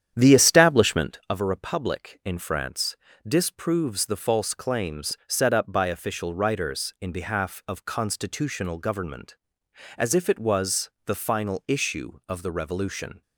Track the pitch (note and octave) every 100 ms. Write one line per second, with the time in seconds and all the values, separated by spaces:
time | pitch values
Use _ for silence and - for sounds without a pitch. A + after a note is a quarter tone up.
0 | _ - C3 C3+ - E3+ E3 C3+ G#2 -
1 | D2 - _ G2 G2 F#2 - E3+ A2 -
2 | - - G2 F2 - D2+ C2 - - -
3 | _ - G#2+ D3+ F3+ - - E3+ D3+ G2
4 | - G2+ - A2+ G2+ - - A#2+ F2+ D2+
5 | D2 - _ - B2+ A2+ G2+ G2 F#2 E2+
6 | G#2 - F2 F2 G#2 G#2 D#2 C2 - _
7 | F#2+ F2 E2+ G#2 F#2 - - F#2+ - -
8 | G#2+ - G2+ - D3 - F#2 E2+ F#2 F#2+
9 | F2 B1+ - - _ _ _ - - -
10 | A#2 F3 F3+ F#3 A2 G2 F#2+ - - _
11 | - G#2 - A2 G#2 F#2+ - C#3 - D#2
12 | B1+ - - F#2 F2+ E2 D#2 F2+ G2 -
13 | - - _